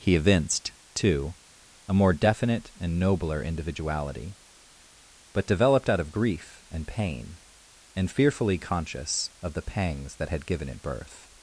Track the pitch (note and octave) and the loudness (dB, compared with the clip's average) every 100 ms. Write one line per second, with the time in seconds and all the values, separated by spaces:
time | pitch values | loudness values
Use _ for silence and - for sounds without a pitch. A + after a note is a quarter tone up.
0 | - F2 E2 F#2 D2+ - - - - - | 4 4 6 4 2 -4 -6 -14 -12 0
1 | G#2+ D2 C#2+ - - - - - - G2 | 2 2 -2 -10 -20 -20 -20 -20 0 4
2 | F#2+ E2 G#2+ A2 A#2+ A#2 - - F2 E2+ | 6 6 2 2 0 -2 -4 -6 -2 2
3 | F#2 F#2 E2 D#2 - D#2+ D#2 D#2 D#2 D2+ | 2 2 0 -2 -4 -4 -6 -6 -4 -4
4 | C#2+ B1+ F2 G2 - - - - - - | -4 -8 -12 -16 -20 -20 -20 -20 -20 -20
5 | - - - G#2 - F#2 B2+ C3+ - F#2+ | -20 -20 -4 -4 0 4 6 4 4 0
6 | D2+ G#2 A#2 D#2 - - - E2 D2+ - | 0 0 0 -2 -8 -20 -10 -8 -6 -4
7 | G2+ B1+ G#1 E2+ - - - - - - | -4 -4 -12 -18 -20 -20 -20 -20 -10 -4
8 | F#2 - C#3+ - A2 F#2 - F2 D#2+ C2 | -2 2 2 2 0 0 -2 -4 -4 -8
9 | D#2+ - - - F2 E2+ - G#2 F2+ C#2 | -6 -6 -8 -8 -8 -6 -6 -4 -2 -4
10 | C#2 - D2+ D2 - E2 C#2 B1+ - A#1+ | -10 -8 -6 -6 -4 -6 -4 -8 -8 -8
11 | - - - - | -10 -18 -20 -20